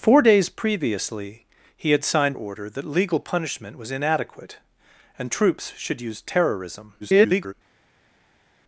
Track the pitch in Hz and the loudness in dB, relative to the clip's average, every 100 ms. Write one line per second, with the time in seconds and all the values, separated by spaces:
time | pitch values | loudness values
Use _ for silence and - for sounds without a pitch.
0 | - 277 233 208 175 - 220 208 139 101 | 8 6 8 4 2 -2 -4 -2 -2 -2
1 | - 107 101 110 _ _ _ _ 156 147 | -6 -8 -10 -14 _ _ _ _ 0 2
2 | - 160 143 139 104 98 104 117 175 151 | 2 0 0 -2 -10 -10 -10 -10 -4 -2
3 | 196 160 - 175 160 - 104 80 113 135 | 0 -2 -2 -6 -4 -10 -12 -12 -8 -4
4 | 147 156 120 - 185 - _ _ _ _ | 0 0 -2 -10 -20 -20 _ _ _ _
5 | _ - 127 - 208 - - - - 120 | _ -10 -8 0 0 0 -10 -12 -8 -6
6 | 120 110 - 180 160 101 90 - 107 _ | -6 -10 -4 0 0 -2 -8 -12 -18 _
7 | 104 196 214 196 98 - _ _ _ _ | 2 6 6 2 -4 -14 _ _ _ _
8 | _ _ _ _ _ _ | _ _ _ _ _ _